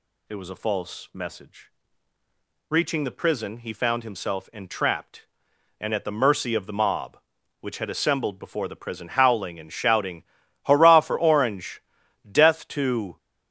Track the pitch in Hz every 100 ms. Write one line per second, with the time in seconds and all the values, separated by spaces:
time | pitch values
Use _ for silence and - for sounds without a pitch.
0 | _ _ _ 104 90 92 113 98 87 -
1 | - 92 87 - 73 - - _ _ _
2 | _ _ _ _ _ _ _ 156 170 160
3 | 139 - 170 131 104 113 117 110 120 120
4 | 110 95 110 98 - 110 92 - 139 85
5 | - - _ _ _ _ _ _ 107 107
6 | 104 104 139 143 123 110 95 101 104 82
7 | 65 - _ _ _ _ 101 - 104 95
8 | - 139 117 95 95 107 95 85 - 87
9 | 85 - 131 117 92 85 80 - 120 113
10 | 95 87 _ _ _ _ - 143 165 165
11 | - 120 165 151 120 98 - - _ _
12 | _ _ 104 117 160 156 - 151 135 123
13 | 98 80 _ _ _